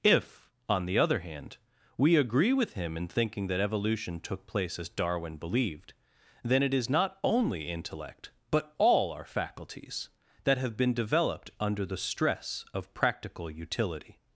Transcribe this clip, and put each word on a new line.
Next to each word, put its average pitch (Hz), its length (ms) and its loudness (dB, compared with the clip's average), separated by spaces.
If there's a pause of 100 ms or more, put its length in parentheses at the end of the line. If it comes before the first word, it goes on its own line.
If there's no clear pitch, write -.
If, - 480 2 (160)
on 95 180 2
the 92 120 2
other 143 220 4
hand, 78 380 -10 (400)
we 160 180 6
agree 143 380 4
with 269 200 0
him 82 240 -2
in 87 100 -2
thinking 107 400 0
that 90 120 0
evolution 101 600 0
took - 280 -8
place 95 320 -2
as 85 100 -8
Darwin 85 480 -2
believed, 85 560 -2 (500)
then 131 200 4
it 135 100 0
is 127 160 0
not 175 340 0
only 156 460 0
intellect, 80 640 -8 (180)
but - 300 0
all 147 320 4
our 78 140 -8
faculties, - 840 -8 (340)
that 135 140 2
have 127 180 -4
been 127 180 2
developed 117 680 -2
under 104 260 0
the 92 120 -4
stress - 760 -4
of 95 220 -6
practical 101 560 -2
utility. 82 720 -4 (140)